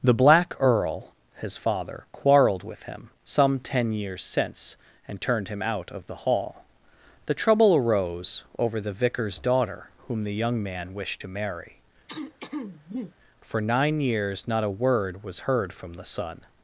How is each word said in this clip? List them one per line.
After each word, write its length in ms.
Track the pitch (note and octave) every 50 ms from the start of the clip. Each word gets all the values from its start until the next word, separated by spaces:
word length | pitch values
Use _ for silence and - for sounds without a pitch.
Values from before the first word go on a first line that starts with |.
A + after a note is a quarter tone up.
| -
The 120 | B2 A#2
Black 400 | A2+ B2+ C#3+ D#3 E3+ F3 - - -
Earl, 520 | C3 C3 A#2+ G#2+ F2 E2 D#2+ F2 A#2 - _ _ _ _ _ -
his 180 | - G2+ -
father, 480 | - - A2+ G#2+ F#2+ F2+ F2+ F2 - - _
quarreled 520 | - - - C#3 C#3+ C#3+ C3 A2 G2 F2+ G2
with 180 | G2 G2+ - -
him 260 | - A2+ - A#2+ - _ _ _
some 360 | - - - C#3 C3+ C#3 B2+
ten 340 | - - - C3 A#2+ A2+ A2
years 300 | G#2+ G2+ G2 F#2+ F2+ -
since 520 | - - D3 A2 G2 F#2+ - - - - _ _ - _ _ _
and 140 | - G2+ F#2+
turned 280 | - - B2 A2 G2 -
him 120 | G#2+ G2+
out 300 | G#2+ A2 A2 F#2+ E2+ - F#2
of 140 | G2 -
the 180 | - F2+ - -
Hall. 400 | B2+ B2 G2+ F#2+ - - - - _ _ _ _ _ _ _ _ - - _ -
The 80 | - C#3+
trouble 400 | - - A3 A3 G#3+ A3+ G#3 F3
arose 680 | D3 A#2+ A#2 A2 G2+ F#2 F2 E2+ F2 F2 - - - - _ -
over 240 | - A#2+ A#2 A2 A2
the 120 | G2 G#2 G2
Vicar's 440 | G2+ B2 A#2+ - - A2+ G#2 F#2+
daughter, 540 | - - B2 B2 C3 A#2+ F#2+ F2+ - - - _ _ -
whom 160 | - A#2+ A2 G#2+
the 100 | G#2 G2+
young 300 | G#2 A2+ A#2+ A#2+ A2+ G2+
man 320 | G2 F#2 F2+ F2 F2+ F#2
wished 260 | G2+ F#2+ - - -
to 80 | -
marry. 480 | F#2+ F#2 G2+ G#2+ G2+ F2+ E2+ - - - _ _ _ _ _ _ - - D#4 C#4+ B3+ _ _ - - - D4+ A#3+ G3+ E3+ D3 D3 E3 G3+ B3+ A3 D3+ _ _ _ _ _ _ -
For 140 | - - A2+
nine 400 | G#2 G#2+ A#2 B2+ C#3+ D3+ D#3 D3+
years 480 | C#3+ C3 A2+ G#2+ G2+ G2+ G2 - - A#2+
not 160 | A2+ A2+ G#2+
a 60 | G#2
word 520 | G2 G2 B2 C3 B2+ A2 G2 F#2+ F2 G2
was 240 | G#2+ G2+ F2+ - -
heard 260 | - C3 A#2+ G2+ F2+
from 200 | - - - F2
the 120 | E2+ E2+ E2+
son. 360 | - - - F2+ E2 E2 - - _ _ _